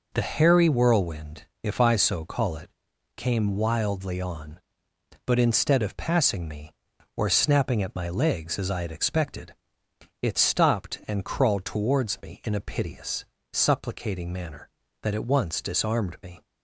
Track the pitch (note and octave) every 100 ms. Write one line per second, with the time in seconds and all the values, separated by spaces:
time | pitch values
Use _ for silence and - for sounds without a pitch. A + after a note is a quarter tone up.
0 | _ - - - E3 F3 E3+ B2 B2 A2
1 | E2+ D#2 D2+ D2+ - _ G#2+ - A#2 A2+
2 | - F2 D#2+ - G2 D#2+ - _ _ _
3 | _ - B2+ A#2 G2+ G2 A2 A#2 G#2+ G2
4 | F#2+ F2+ F#2 D#2+ D2+ D2+ _ _ _ _
5 | _ - - A#2+ A#2+ - - C3+ G#2 -
6 | - E3+ - F#2 E2 D2+ D2+ _ _ _
7 | _ - G#2+ - - D3 C#3 A2+ F#2+ -
8 | F2 F2+ D#3 F2+ D#2+ - F#2 F#2 E2+ D2+
9 | - D#3+ D3 - - - _ _ _ _
10 | - _ A#2+ - - - D#3+ G#2 - -
11 | - G2+ - - B2+ G2+ - G#2+ G#2+ C#3
12 | A#2 - - - - G#2 - - F2 -
13 | - - - _ _ - - C#3 - -
14 | A2 F2+ F2 F2+ E2+ D2+ - _ _ _
15 | A2 G#2 A#2 C#3 F2+ - - F2+ G#2+ A#2
16 | F#2+ E2+ - F2 _ _